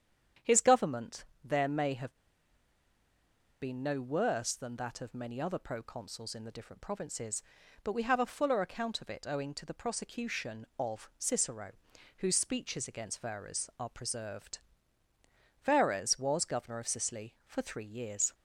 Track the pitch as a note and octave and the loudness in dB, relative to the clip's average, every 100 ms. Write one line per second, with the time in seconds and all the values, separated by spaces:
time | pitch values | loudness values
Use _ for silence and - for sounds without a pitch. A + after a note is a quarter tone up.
0 | _ _ _ - - A#3 - B3+ E3+ B2 | _ _ _ -6 6 8 10 8 8 -2
1 | A#2 - - _ B2 C#3+ C#3 D3 D3 B2+ | -6 -12 -18 _ 0 2 4 4 2 0
2 | D#3 _ _ _ _ _ _ _ _ _ | -6 _ _ _ _ _ _ _ _ _
3 | _ _ _ _ _ _ C3 B2+ C#3+ C#3 | _ _ _ _ _ _ -6 -2 0 -2
4 | B2 D#3 A#3 B2 A#2 - B2 A#2+ B2 - | 0 2 2 2 0 -4 -6 -6 -6 -6
5 | B2 B2 A#2+ A#2+ E3 F3+ - A#2+ - B2 | -10 -6 -6 -2 -2 -2 -4 -6 -6 -10
6 | G2+ - A2+ A2+ A2+ - - - - G#3 | -10 -10 -8 -8 -8 -10 -14 -14 -8 -6
7 | D#3 - A2+ - - - - - - A3+ | -6 -6 -4 -6 -8 -20 -20 -6 -2 0
8 | A3+ B3+ A#3+ - D4 A#3 F#3 - A#3 - | 4 4 4 2 4 4 2 -2 -4 -4
9 | - - - C#3+ C#3 C#3+ D#3 - A#3+ G#3+ | -8 -8 -4 -2 -2 -8 -10 -4 -4 -4
10 | - - A#3 - A#2+ A2 - - A#2+ A2 | -6 -6 -4 -4 -6 -8 -10 -4 -4 -4
11 | - _ - B3+ - A2 G2 - _ - | -12 _ 0 2 0 -2 -12 -14 _ -20
12 | - - F#3 - - B3+ - D3+ B2 A#2 | -20 -2 2 2 2 -2 -4 -6 -6 -8
13 | G#2 - A#2+ G#2 G2+ - - - A#2+ - | -8 -6 -6 -6 -6 -6 -6 -6 -8 -6
14 | B2 A#2+ G#2+ G2+ - - - _ _ _ | -6 -4 -6 -8 -10 -14 -16 _ _ _
15 | _ _ _ _ _ _ - A#3 F3 G2 | _ _ _ _ _ _ 4 6 6 4
16 | F#2+ - C3 D#3 - B2+ - A#2 A#2 A#2 | 2 2 4 2 2 -2 -2 -6 -4 -2
17 | - A#2 A2 _ _ - - - G#2+ A2+ | -2 -4 -10 _ _ -6 -4 -8 -6 -6
18 | A2+ G#2 - - | -6 0 -2 0